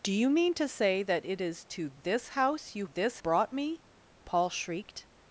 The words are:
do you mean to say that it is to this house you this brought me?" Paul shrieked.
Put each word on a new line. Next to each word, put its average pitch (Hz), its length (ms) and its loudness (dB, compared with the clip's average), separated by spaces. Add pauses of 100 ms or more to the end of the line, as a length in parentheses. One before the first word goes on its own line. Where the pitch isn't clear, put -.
do 202 80 0
you 226 200 4
mean 339 240 4
to 294 120 0
say 196 360 2
that 185 220 0
it 185 140 -4
is 170 240 -4
to 156 280 -6 (120)
this 202 260 -2
house 277 460 -2
you 202 200 -6
this 208 280 -2
brought 175 280 2
me?" 294 320 -4 (420)
Paul 180 240 2
shrieked. - 600 -8 (220)